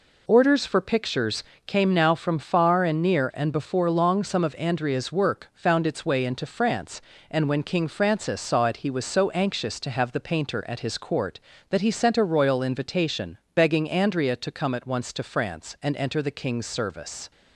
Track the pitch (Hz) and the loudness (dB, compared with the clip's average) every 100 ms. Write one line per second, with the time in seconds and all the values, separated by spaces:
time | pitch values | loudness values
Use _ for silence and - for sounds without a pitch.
0 | _ _ - 226 269 285 - 190 - 226 | _ _ 4 6 6 4 2 0 2 -2
1 | - 135 110 - - - - 202 190 180 | 0 -2 -2 -4 -10 -20 -2 2 4 4
2 | 160 165 - 165 - 180 170 175 180 156 | 4 2 0 -4 0 4 4 4 2 2
3 | 180 170 131 - 151 147 - 185 175 170 | 2 2 0 -2 -2 -2 -2 0 2 2
4 | 175 190 196 185 165 - 165 170 151 131 | 2 2 0 0 -2 -2 -4 -2 0 -2
5 | 123 165 190 110 - _ 180 165 160 - | -2 0 0 -2 -12 _ 0 2 0 -2
6 | 165 131 127 127 151 - 233 117 76 - | -2 0 0 -4 -8 -2 -2 -2 -6 -16
7 | - - - 160 147 147 151 180 160 - | -18 -20 -6 -2 0 0 0 -2 -2 0
8 | 202 214 - 101 - 131 117 - 143 127 | 0 0 -2 -6 0 2 2 0 -4 -4
9 | - 190 196 175 196 - 110 - - 127 | -2 0 2 0 -2 -2 -6 -6 -6 -2
10 | 123 139 - 165 143 113 - 117 117 - | -2 -2 -2 -2 -2 -4 -6 -6 -6 -6
11 | - 160 95 - _ - _ 196 220 - | -4 -2 -2 -8 _ -20 _ 0 0 2
12 | 233 226 196 160 139 131 131 131 135 180 | 2 2 2 4 4 2 0 -2 -2 -2
13 | 160 - 90 85 _ - 165 156 156 165 | -2 -2 -8 -10 _ 2 4 4 0 0
14 | 202 180 135 123 - - 143 123 123 127 | 0 2 0 -2 -6 -4 -4 -4 -4 -4
15 | 117 - 127 147 107 80 - - 147 143 | -4 -8 -4 -2 -2 -6 -14 -6 -4 -2
16 | 135 156 143 - 139 120 110 - 104 80 | -2 -2 -4 -6 -4 -4 -6 -6 -6 -6
17 | - - - _ _ | -14 -14 -16 _ _